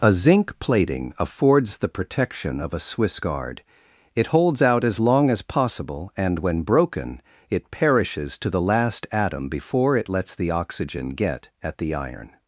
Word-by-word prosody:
A 110 -2 +8
zinc 175 - +5
plating 65 - 0
affords 135 -6 +3
the - - -1
protection 65 - -4
of - - -7
a - - -3
Swiss - - -1
Guard, 60 0 -6 0.5
it 115 - +2
holds 160 -3 +3
out 120 -2 +5
as 115 -4 +1
long 130 +5 +5
as 115 -6 +1
possible 80 0 -3
and 95 -3 -1
when 85 -1 -1
broken 60 -4 +1 0.3
it - - -3
perishes 75 -2 +1
to - - -2
the 90 - 0
last 110 +4 +1
atom 90 -11 -2
before 125 - +1
it 110 - -2
lets 95 -1 -3
the 85 -3 -2
oxygen 85 -6 -4
get 65 - -4
at - - -8
the 80 -2 -3
iron. 65 -4 -8
95 Hz, 170 wpm, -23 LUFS, 75-120 Hz, 0.5 s, A